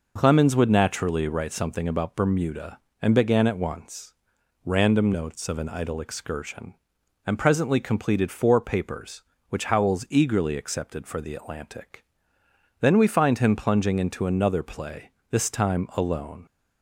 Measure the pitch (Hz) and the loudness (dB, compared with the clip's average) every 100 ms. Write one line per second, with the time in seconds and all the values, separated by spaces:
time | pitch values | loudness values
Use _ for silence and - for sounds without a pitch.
0 | _ - 135 151 147 127 120 104 95 - | _ 2 4 6 6 4 4 6 4 0
1 | 90 82 78 80 78 - 82 - 85 82 | -2 0 -2 -2 -6 -4 -4 -2 -2 -2
2 | 82 - 98 95 82 76 80 - _ _ | -4 -2 0 0 -2 -6 -12 -16 _ _
3 | 107 113 110 110 113 92 87 82 - - | 2 2 4 2 2 0 -4 -6 -12 -18
4 | - _ _ _ _ _ - 92 104 107 | -18 _ _ _ _ _ -2 2 4 4
5 | 104 92 80 - - 80 78 87 82 80 | 2 0 -4 -10 -8 -6 -6 -6 -6 -6
6 | 76 - - 76 76 - - - _ _ | -8 -12 -8 -8 -8 -14 -18 -20 _ _
7 | _ _ - 107 151 156 135 135 - 104 | _ _ -6 0 0 0 0 -2 0 -2
8 | - 101 92 - 117 120 - 98 82 - | 0 0 -2 0 2 2 2 -6 -4 -12
9 | - - _ _ _ 98 - 110 101 92 | -14 -20 _ _ _ -6 0 2 2 0
10 | 117 143 151 104 78 71 - - 76 78 | 0 0 2 0 -2 -4 -6 -10 -8 -12
11 | - 82 76 76 - 78 76 - - - | -10 -10 -8 -12 -12 -14 -14 -18 -20 -20
12 | _ _ _ _ _ _ _ _ 123 208 | _ _ _ _ _ _ _ _ 4 6
13 | 214 - 147 120 117 104 - 104 98 95 | 4 4 2 4 2 2 2 2 2 0
14 | 92 - 92 92 101 90 - - 76 76 | -2 -2 -2 2 2 0 -6 -12 -12 -12
15 | - _ _ 117 - - 101 90 92 - | -18 _ _ -4 -2 -2 0 0 -2 -4
16 | 87 80 71 73 87 _ _ _ | -2 -4 -6 -16 -20 _ _ _